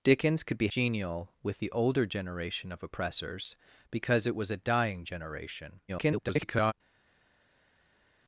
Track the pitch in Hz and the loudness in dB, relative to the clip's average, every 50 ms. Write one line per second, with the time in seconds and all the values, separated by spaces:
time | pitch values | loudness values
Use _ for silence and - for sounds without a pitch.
0 | _ 135 135 - - 156 160 160 - - 143 - 113 101 - 127 123 120 113 107 | _ 6 6 6 6 2 2 2 0 -2 0 0 0 0 2 2 0 0 0 0
1 | 98 87 85 85 85 - _ _ - 101 101 - 107 98 - - 117 127 135 139 | -2 -2 -4 -6 -8 -10 _ _ -4 -4 -2 -2 -6 -2 0 2 2 4 4 2
2 | 120 95 - 104 92 90 87 87 85 87 - - - 92 90 - - 82 - - | 0 0 0 -4 -4 -4 -4 -4 -4 -4 -4 -6 -6 -8 -10 -8 -10 -8 -4 -4
3 | 90 87 - - - - 90 92 - - - _ _ - - - - _ - 113 | -2 -2 -2 -4 -4 -4 -6 -6 -6 -8 -8 _ _ -20 -20 -20 -12 _ -6 -4
4 | - - 123 117 104 120 110 107 104 95 107 95 _ 117 117 120 117 107 98 90 | 2 4 4 4 4 2 0 0 -2 -2 -2 -2 _ 2 2 2 2 2 -2 -4
5 | 85 - 90 85 80 78 76 - 73 71 - - 73 73 - - _ - 92 87 | -8 -8 -8 -6 -6 -6 -8 -8 -8 -8 -10 -12 -12 -14 -18 -18 _ -6 -4 0
6 | - 151 151 - _ - 95 - - - - 117 107 110 110 _ _ _ _ _ | 2 2 2 2 _ 0 0 0 -2 0 2 2 2 2 2 _ _ _ _ _
7 | _ _ _ _ _ _ _ _ _ _ _ _ _ _ _ _ _ _ _ _ | _ _ _ _ _ _ _ _ _ _ _ _ _ _ _ _ _ _ _ _
8 | _ _ _ _ _ | _ _ _ _ _